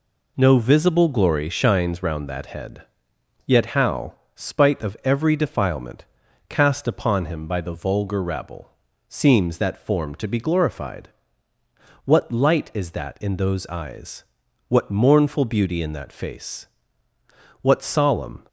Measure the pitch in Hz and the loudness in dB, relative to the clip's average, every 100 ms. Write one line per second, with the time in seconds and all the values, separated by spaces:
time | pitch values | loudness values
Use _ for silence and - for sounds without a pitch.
0 | _ _ _ - 131 131 113 151 175 165 | _ _ _ 2 6 6 6 4 4 2
1 | 170 123 90 78 76 - 123 95 87 85 | 2 2 2 2 -2 0 2 2 0 -2
2 | 85 78 69 67 71 78 57 57 - _ | -4 -4 -6 -8 -10 -12 -12 -16 -20 _
3 | _ _ _ _ - 120 113 143 123 65 | _ _ _ _ 2 2 2 -2 0 -2
4 | 57 - _ - - - 143 143 107 98 | -8 -14 _ -14 -10 2 2 2 -6 -4
5 | 135 139 156 151 151 - 95 73 62 - | -2 0 0 0 -2 0 -2 -2 -8 -14
6 | _ _ _ _ _ - 147 135 - - | _ _ _ _ _ 0 2 2 -6 -4
7 | 123 98 82 82 80 90 85 82 98 101 | 0 0 -2 -6 -4 -4 -4 -6 -2 -2
8 | 101 101 87 73 - 64 - _ _ _ | -2 -4 -4 -6 -8 -16 -18 _ _ _
9 | _ - 147 120 87 82 98 - - 95 | _ 0 4 4 2 -2 -4 -4 -4 -4
10 | 76 73 101 117 156 180 160 - 67 50 | -4 -6 -6 -4 -2 0 -2 -4 -10 -10
11 | - _ _ _ _ _ _ _ _ _ | -16 _ _ _ _ _ _ _ _ _
12 | - 151 - 117 139 165 - 107 87 82 | 2 2 2 0 2 2 -2 -6 -6 -6
13 | 71 - 101 92 95 95 - 85 76 53 | -10 -6 -4 0 0 0 -4 -8 -8 -12
14 | - - _ _ _ _ _ 123 - 101 | -14 -14 _ _ _ _ _ 0 0 2
15 | 127 147 147 - 120 110 92 85 78 76 | 6 6 4 0 0 0 0 -2 -4 -6
16 | 67 - 82 - - - - _ _ _ | -12 -10 -10 -8 -12 -12 -14 _ _ _
17 | _ _ _ _ _ _ 131 135 - - | _ _ _ _ _ _ 2 2 2 0
18 | 147 98 65 - _ | 0 0 -6 -14 _